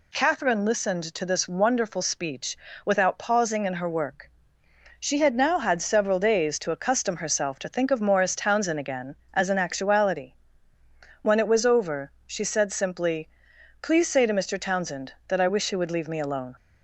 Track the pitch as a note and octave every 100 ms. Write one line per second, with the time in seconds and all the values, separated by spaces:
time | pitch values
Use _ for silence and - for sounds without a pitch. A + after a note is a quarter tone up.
0 | _ - C#4+ D4+ C#4 A3 G#3 A#3 A3 F3+
1 | E3 - F3+ F3+ - F3+ G#3+ B3 A3 F#3
2 | F3+ - E3+ C3 - - - - - G#3
3 | F#3 - - A#3 A3+ G#3+ G3 F3 F3 E3
4 | C#3+ - - _ _ _ _ _ - -
5 | - C#4+ D4 A#3 C#4+ F4 A3 F3 - G#3+
6 | G3 F#3 G#3+ G#3 D3+ - - D#3+ - C4
7 | - F3 D#3 - C#3+ C3+ E3+ - C4 C4
8 | G#3 F#3+ F#3 - G#3 G#3 F#3 D#3 C#3 C3
9 | C3 - _ - F#3 G3 F3 - G3 G#3
10 | G3+ D#3 C3 _ _ _ _ _ _ _
11 | - - G#3+ G#3+ G#3+ A3+ A#3+ A#3+ F3+ C#3+
12 | C#3 _ - - G3+ A3 G#3 - F#3+ F3+
13 | F3 D#3+ D#3+ _ _ _ - _ - D#4+
14 | E4+ C#4 A#3 G3+ - F#3+ G3 F#3 E3 C3+
15 | C3 - - F#3 F#3 G#3 - F#3+ E3+ E3+
16 | D3+ D#3+ C#3+ C#3 B2+ B2+ _ _